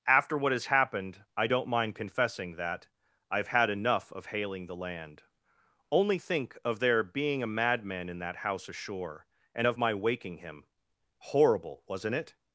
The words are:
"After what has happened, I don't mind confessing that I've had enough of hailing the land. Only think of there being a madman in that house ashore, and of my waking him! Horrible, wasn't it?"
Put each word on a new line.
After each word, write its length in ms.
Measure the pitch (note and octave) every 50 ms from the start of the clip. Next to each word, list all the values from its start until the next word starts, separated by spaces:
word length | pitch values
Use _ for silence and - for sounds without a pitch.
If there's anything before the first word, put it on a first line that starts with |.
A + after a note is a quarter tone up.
| _
"After 300 | B2 C3 C#3 C#3 - D#3+
what 140 | C#3+ C#3 C#3
has 140 | C3 A#2+ -
happened, 580 | - C#3 C3+ C3 - - G2+ F#2+ F#2+ F2+ - - _ _
I 100 | G#2+ A2
don't 220 | A#2 B2+ B2+ -
mind 280 | - A#2+ A#2 A2+ A2 G2
confessing 600 | - A2 F#2+ - - B2 A#2 - - F#2+ F2 E2
that 320 | E2 E2+ E2+ F2 - - _ _ _ _ _ _ _ _ _
I've 180 | G2 G#2 G2+
had 220 | - - A#2+ A#2 G#2
enough 420 | G#2 G2+ G#2 A#2+ A#2 G2 - -
of 140 | - F#2+ -
hailing 400 | - - G#2+ G#2 G2+ F#2+ F#2 F2+
the 100 | E2+ F2+
land. 460 | F2 F2+ F2+ F2 E2+ D#2+ D#2 D2+ - _ _ _ _ _ _ _ _ _ _ _ _ _ _
Only 260 | C#3+ F3 G3+ G#3 G3
think 400 | E3+ - - F#3 D3+ B2+ - - - _
of 160 | B2 A2+ G2+
there 240 | B2+ B2 A#2+ A2+ G#2+
being 400 | F2+ - C#3 D3 D3 C#3+ C3+ B2
a 40 |
madman 600 | A2 G#2+ A2+ A#2 A#2+ B2 A#2+ G#2 G2 F#2+ F2+ F2 F2
in 80 | F2 F2
that 180 | F2 F2 F2
house 300 | - - G#2 G2 F#2 -
ashore, 580 | - - - - - G2+ F#2 F2+ D#2+ D2+ D#2 - _ _ _ _ _ _
and 140 | A#2 A#2
of 140 | B2 A#2
my 160 | A#2+ A#2+ A2+ G#2+
waking 440 | G2 G2 A2+ B2+ B2 - F#2+ F2
him! 280 | D#2 E2+ E2 D2+ D2 - _ _ _ _ _ _ _ _ _ _
Horrible, 680 | _ - - - C#3 D3+ C3+ A2 F#2 E2 D#2+ C#2 - _
wasn't 280 | - G2 F#2+ - G#2+ A#2
it?" 200 | D3 - - _ _ _ _